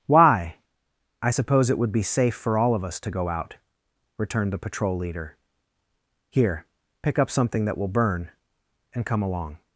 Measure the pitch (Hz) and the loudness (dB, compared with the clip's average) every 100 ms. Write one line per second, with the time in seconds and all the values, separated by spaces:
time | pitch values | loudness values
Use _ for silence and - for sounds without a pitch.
0 | - 151 165 104 82 - _ _ _ _ | 6 8 8 6 -2 -10 _ _ _ _
1 | _ _ 120 117 117 135 123 101 117 107 | _ _ -2 0 2 2 4 2 0 0
2 | 101 - 123 - 117 110 120 110 90 - | -2 0 0 0 -2 0 2 0 -4 -8
3 | - 90 87 82 - - _ _ _ _ | -6 -4 -4 -4 -8 -14 _ _ _ _
4 | _ - 107 117 101 92 98 - 101 90 | _ -8 -4 -2 -2 -4 -8 -4 -4 -2
5 | 87 85 78 _ _ _ _ _ _ _ | -4 -6 -10 _ _ _ _ _ _ _
6 | _ _ _ 135 110 80 - _ _ _ | _ _ _ 0 2 0 -10 _ _ _
7 | 151 143 135 - 120 113 104 87 98 107 | -2 0 0 0 0 0 -2 -2 -2 0
8 | 113 87 85 _ _ _ _ _ _ 120 | 0 -2 -8 _ _ _ _ _ _ -10
9 | 113 110 98 90 80 78 _ | -4 -2 -2 -4 -8 -12 _